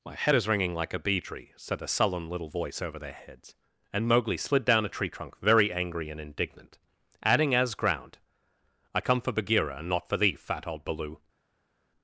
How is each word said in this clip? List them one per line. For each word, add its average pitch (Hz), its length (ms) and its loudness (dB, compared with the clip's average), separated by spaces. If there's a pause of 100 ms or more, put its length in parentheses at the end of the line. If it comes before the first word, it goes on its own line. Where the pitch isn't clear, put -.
"My 82 120 -10
head 147 200 2
is 117 140 4
ringing 98 280 2
like 82 200 -2
a 92 60 -2
bee 98 200 0
tree," 67 360 -12
said - 260 -6
a 76 60 -8
sullen 90 400 0
little 82 220 -6
voice 82 340 -4
over 78 160 -6
their 71 160 -10
heads, - 400 -18 (400)
and 110 120 0
Mowgli 113 300 4
slid 135 260 0
down 110 220 4
a 98 60 -4
tree 95 180 -4
trunk - 320 -10
very 104 320 4
angry 85 380 -4
and 78 100 -8
indignant, - 560 -6 (460)
adding 131 320 4
as 123 200 2
ground: 71 440 -2 (760)
"I 92 60 2
come 127 220 2
for 123 100 -2
Bagheera 92 460 0
and 82 100 -6
not 87 180 0
for 95 120 -2
thee, 95 160 2
fat - 320 -8
old 78 180 -6
Baloo!" 78 380 -6 (800)